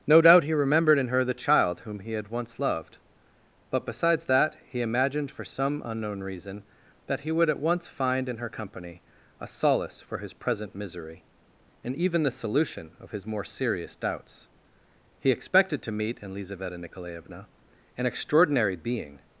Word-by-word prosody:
No 155 +2 +10
doubt 165 +1 +10
he 160 +3 -1
remembered 155 +1 +5
in 130 -3 0
her 130 +1 +3
the 125 0 -1
child 105 - +3
whom 105 -3 -8
he 110 +3 -8
had 105 -1 -4
once 120 0 -6
loved. 110 - -2 0.7
But - - -1
besides 170 -1 +1
that, 130 +4 +3
he 125 -2 -4
imagined 135 +5 0
for - - -10
some 140 +2 -2
unknown 110 -3 -5
reason 95 +1 -8 0.4
that - - -2
he 155 +3 -4
would 165 0 +3
at 150 - +1
once 170 +3 0
find 130 -1 -1
in 125 -2 -4
her 120 0 -5
company 90 -6 -10 0.4
a - - -8
solace - - 0
for - - -7
his - - -9
present 105 -2 -4
misery, 85 -4 -9 0.6
and 125 +2 -4
even 170 0 +1
the 140 - +2
solution 120 - -1
of - - -17
his 105 -1 -7
more 105 -2 -3
serious - - -2
doubts. - - -6 0.7
He - - +4
expected - - +3
to 115 - -4
meet 110 +2 -3
in 100 -2 -9
Lizaveta 95 -2 -7
Nikolaevna 85 -1 -11 0.5
an 125 - -1
extraordinary 130 - +3
being. 80 - -6
120 Hz, 175 wpm, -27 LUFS, 100-145 Hz, 0.7 s, No